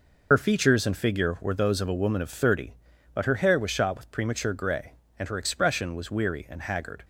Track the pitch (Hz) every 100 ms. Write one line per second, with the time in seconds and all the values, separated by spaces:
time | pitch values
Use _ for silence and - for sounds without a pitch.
0 | _ _ _ - - 214 139 120 107 90
1 | 120 98 85 85 98 98 104 98 92 90
2 | 101 104 82 - 131 92 60 - - _
3 | _ - 107 127 190 170 104 - 98 92
4 | - - 110 117 110 92 95 78 - -
5 | _ _ 95 101 - - 180 - 90 85
6 | 87 107 104 76 - 82 - 92 - 50